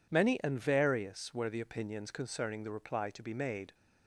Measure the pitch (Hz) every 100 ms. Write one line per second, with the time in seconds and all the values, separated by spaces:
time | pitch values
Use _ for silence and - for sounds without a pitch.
0 | _ 156 220 254 151 131 123 139 143 127
1 | 98 98 - 120 113 113 113 - 107 107
2 | 104 - 127 - 113 107 107 107 - 117
3 | 104 - 113 113 139 104 98 _ _ _